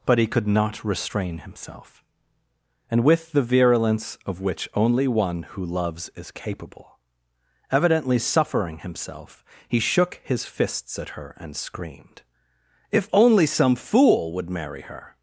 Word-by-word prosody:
But 125 - +4
he 115 -1 +3
could 110 -1 -1
not 105 +1 0
restrain 95 -4 -3
himself - - -16 0.9
and 120 +1 +2
with 165 +1 +4
the 145 -2 +3
virulence 120 -3 +2
of 95 -1 -7
which 95 -2 -3
only 120 +5 +2
one 95 -8 -1
who 95 - -9
loves 85 -2 -5
is - - -13
capable, - - -11 0.7
evidently 140 -3 +3
suffering 105 - 0
himself, 85 0 -11 0.2
he 120 - +1
shook 180 +10 +1
his 125 -4 -2
fists - - -4
at - - -8
her - - -13
and 75 -3 -13
screamed: 80 -1 -10 0.7
"If 210 -2 +1
only 215 -3 +7
some 130 -4 +3
fool 210 - +3
would 90 0 -6
marry 80 -5 -7
her!" - - -15
110 Hz, 140 wpm, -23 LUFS, 90-135 Hz, 0.9 s, only